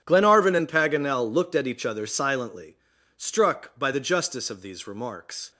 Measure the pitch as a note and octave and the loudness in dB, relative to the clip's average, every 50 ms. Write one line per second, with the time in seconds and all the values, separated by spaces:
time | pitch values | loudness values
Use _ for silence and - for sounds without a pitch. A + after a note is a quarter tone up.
0 | _ - E3 F#3 G#3 G#3 G#3+ G#3+ F#3 F#3+ F3+ E3+ E3 C#3 D#3+ D#3+ D#3 D3+ D3 D3 | _ 4 4 6 8 8 8 8 6 4 2 2 0 2 0 0 2 2 0 0
1 | C#3+ C#3+ C#3 B2 A#2+ A2 A2+ E3 F3+ F3+ - D3+ C3+ C3 A#2+ - - A#2+ G#2+ G#2+ | 0 -2 -2 -2 -2 0 0 0 0 0 -2 -2 -2 -2 -6 -4 -6 -6 -4 -6
2 | G#2+ G#2+ - - C#3+ C#3 C3+ C3 A#2+ A2 F2+ F2+ D#2+ D#2 _ _ _ _ _ _ | -6 -6 -4 -2 -2 0 -2 -2 -4 -8 -10 -16 -18 -18 _ _ _ _ _ _
3 | _ _ _ _ - - - G#3+ G#3+ F3+ C#3 - - - _ A#2+ C#3 C3+ C3 C#3+ | _ _ _ _ -12 -4 2 2 2 2 2 -2 -10 -20 _ -4 -4 -2 -2 -2
4 | B2+ - F3+ F3 D#3 - - B2+ - - A2 F#2+ F#2+ G2 F#2 F2 - G#2+ G2 G#2+ | -2 0 0 0 0 -4 -8 -8 -8 -8 -10 -10 -12 -14 -14 -14 -14 -14 -10 -10
5 | A#2+ B2 G2+ F2 - - - - - - _ | -10 -10 -10 -12 -14 -16 -16 -16 -16 -16 _